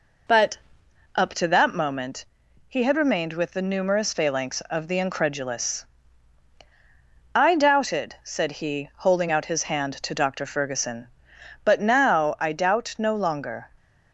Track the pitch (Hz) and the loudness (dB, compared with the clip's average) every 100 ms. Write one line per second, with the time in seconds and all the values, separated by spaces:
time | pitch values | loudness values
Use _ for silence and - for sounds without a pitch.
0 | _ _ - 226 208 - _ - _ _ | _ _ 2 4 4 -2 _ -20 _ _
1 | _ - 180 - 170 180 277 180 151 135 | _ -2 0 0 2 4 4 0 -4 -4
2 | 127 - - _ _ _ _ 262 240 294 | -8 -12 -18 _ _ _ _ -2 0 2
3 | 285 190 160 160 170 190 190 190 190 202 | 2 2 -2 -4 -4 -2 -2 -2 0 0
4 | 208 - 151 131 131 - - 165 160 185 | 0 0 0 0 -4 -8 -6 -8 -2 -2
5 | 185 - 156 143 127 117 - - - _ | -2 0 -2 -2 -6 -4 -6 -6 -12 _
6 | _ _ _ _ _ _ - _ _ _ | _ _ _ _ _ _ -20 _ _ _
7 | _ _ _ 226 294 349 285 277 262 156 | _ _ _ 4 4 6 4 4 2 -4
8 | 101 - - - 160 - 151 143 143 - | -6 -14 -12 -4 -4 -2 -4 -4 -8 0
9 | 190 180 170 156 - 160 - 151 139 - | 2 2 2 0 0 -4 -2 -4 -4 -6
10 | - 160 143 - 139 147 139 131 - 117 | -8 -2 -2 -2 -6 -4 -2 -4 -6 -8
11 | 120 _ _ - - - - 196 208 254 | -14 _ _ -20 -20 -4 0 2 4 4
12 | 269 170 151 - 160 156 180 220 - - | 4 4 2 -2 -4 0 0 0 -2 -4
13 | 220 214 180 147 131 113 - _ _ _ | -2 0 -2 -2 -6 -10 -14 _ _ _
14 | _ | _